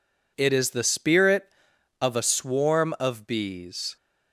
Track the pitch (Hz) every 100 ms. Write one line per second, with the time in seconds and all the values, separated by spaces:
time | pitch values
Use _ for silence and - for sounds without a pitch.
0 | _ _ _ - 139 135 127 123 113 -
1 | 156 170 190 196 - _ _ _ _ _
2 | 131 117 - - 135 131 147 160 160 160
3 | 131 113 107 113 101 92 87 - - -
4 | _ _ _